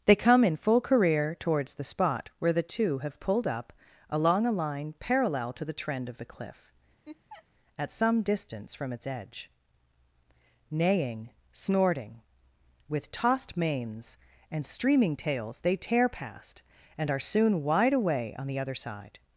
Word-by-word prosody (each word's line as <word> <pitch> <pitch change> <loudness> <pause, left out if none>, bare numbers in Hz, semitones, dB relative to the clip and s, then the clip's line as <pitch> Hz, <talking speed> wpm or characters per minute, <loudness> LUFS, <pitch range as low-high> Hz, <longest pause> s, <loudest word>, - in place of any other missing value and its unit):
They 205 - +10
come 245 +4 +7
in 180 -9 +3
full 220 +9 +3
career 165 - +3
towards 150 -5 0
the 145 - -7
spot 150 -3 +1
where 170 0 +2
the 170 0 +1
two 170 - -1
have 145 0 -8
pulled 205 +5 0
up 115 +1 -5 0.4
along 165 +8 +3
a 240 - +2
line 155 -5 -4
parallel 180 - 0
to 155 - -7
the 160 - -6
trend 130 -4 -5
of 125 - -12
the - - -11
cliff, - - -16 1.0
at - - -6
some 225 0 +2
distance 200 - -3
from 135 -4 -7
its 120 - -9
edge. 125 - -9 1.2
Neighing, 155 - 0 0.2
snorting, 170 - +1 0.7
with 150 -1 -5
tossed 250 -4 +1
manes, 120 -9 -3 0.3
and 155 -2 -5
streaming 240 - +4
tails, 125 -4 -4
they 180 +2 +1
tear 240 +4 +2
past, - - -7 0.3
and 155 -2 -2
are 135 - 0
soon 210 -2 +3
wide 205 - +3
away 155 - 0
on 135 - -7
the 135 0 -4
other 135 0 -5
side. 100 -4 -6
155 Hz, 155 wpm, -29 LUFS, 135-205 Hz, 1.2 s, They